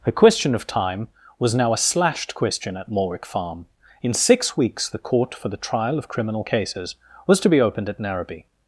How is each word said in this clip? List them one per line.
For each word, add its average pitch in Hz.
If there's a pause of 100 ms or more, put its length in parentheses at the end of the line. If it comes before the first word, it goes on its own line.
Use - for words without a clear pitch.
THE -
question 185
of 104
time 98 (280)
was 120
now 120
a 107
slashed -
question -
at 95
Morwick 95
Farm. 87 (340)
In 120
six -
weeks -
the -
court -
for -
the 98
trial 120
of -
criminal 110
cases 95 (320)
was 196
to 208
be 151
opened 104
at 104
Narrabee. 90 (220)